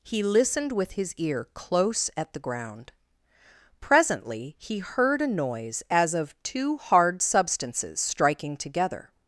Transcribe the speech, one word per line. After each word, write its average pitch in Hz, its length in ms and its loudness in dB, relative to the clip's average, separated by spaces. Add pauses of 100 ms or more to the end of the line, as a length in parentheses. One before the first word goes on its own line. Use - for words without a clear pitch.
He 214 200 -2
listened 254 480 2
with 196 200 -2
his 196 260 -6
ear 147 360 -4
close 190 640 0
at 156 160 -6
the 147 60 -10
ground. 117 520 -8 (880)
Presently 131 800 0
he 214 220 -8
heard 262 420 0
a 302 60 0
noise 123 640 -4
as 170 260 4
of 156 280 -4
two 277 340 -4
hard 180 460 4
substances 120 800 -2
striking 147 560 0
together. 175 540 -4 (160)